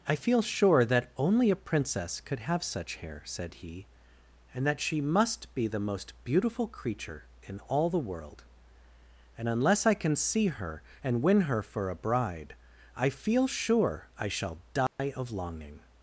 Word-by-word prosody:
"I 150 - +3
feel 240 +9 +3
sure 200 - +5
that 125 +1 +1
only 205 - +4
a - - +3
Princess 145 - -2
could 140 - -6
have 170 +1 -2
such - - -4
hair," 75 -3 -12
said 85 -1 -7
he, 85 +3 -14 0.6
"and 130 +2 -4
that 145 0 +1
she 155 0 0
must 205 +11 +1
be 120 -4 -1
the 110 0 -4
most 100 -1 -5
beautiful 225 - +1
creature 115 - -8 0.2
in 100 0 -11
all 150 +6 0
the 180 - +2
world, 85 - -9 0.9
and 115 - -5
unless 130 - +4
I 225 - +7
can 160 -7 0
see 215 +8 +3
her 90 - -6 0.2
and 120 -3 0
win 195 +5 +6
her 120 - -1
for 100 -3 -5
a 90 - -7
bride, 100 -8 -2 0.4
I 130 +2 +2
feel 245 - +1
sure 225 - +1
I - - -3
shall 80 +1 -4
die 135 +1 -1
of 125 -3 -6
longing." 80 -6 -9
130 Hz, 170 wpm, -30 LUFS, -, 0.9 s, I